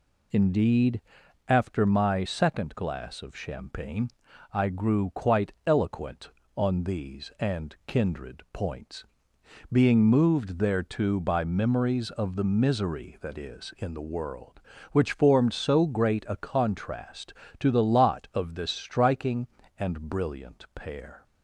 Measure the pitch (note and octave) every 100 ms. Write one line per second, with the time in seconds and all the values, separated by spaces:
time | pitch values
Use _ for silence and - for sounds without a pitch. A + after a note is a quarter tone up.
0 | _ _ _ G#2+ G2 F#2+ A2+ A#2+ B2 A#2
1 | _ - _ _ - B2+ - - G2+ G2+
2 | G2+ F#2+ F#2+ - F3 - E2 - E2 C2+
3 | B1 - C#2 - - C2+ C2+ - C#2 F2
4 | B2 _ _ - - G#2 G2+ F#2 A2 G#2
5 | G2 - A#2+ A2 G2+ _ - D3+ F#2 -
6 | D2+ - - _ _ - G2 F2+ F2+ F2+
7 | C#2 C2+ - _ G#2+ F2 D2+ - - B2+
8 | G2+ D2 B1+ - _ - F#2+ B1 - -
9 | - _ _ _ _ - - B2 B2+ A#2
10 | A2 B2+ E3 D#3+ G2 F2 G#2 F#2+ F2 -
11 | G2+ G2+ E2+ E2+ E2 F2+ A2+ B2 B2 B2+
12 | A2+ - G2+ F#2 G2 G2+ C3+ A#2+ F#2+ D2
13 | - - D#2 D2 C#2 - - - F#2 D#2
14 | D2+ E2+ D2+ B1+ - - _ - - C#3+
15 | C#3 - C#3+ C3+ A#2+ - - D3 E3 A2+
16 | A2+ G#2+ - G2+ - C3+ A#2 F#2+ - B1
17 | - - - - - - C#3 A#2+ A2 A#2
18 | B2+ - - G#2+ F2 E2+ F2 - - -
19 | B2 C3+ C3 A#2+ B2 _ _ _ F#2+ D#2+
20 | D2+ F#2+ E2+ C#2 B1+ - - - D#2+ C#2+
21 | C2 - _ _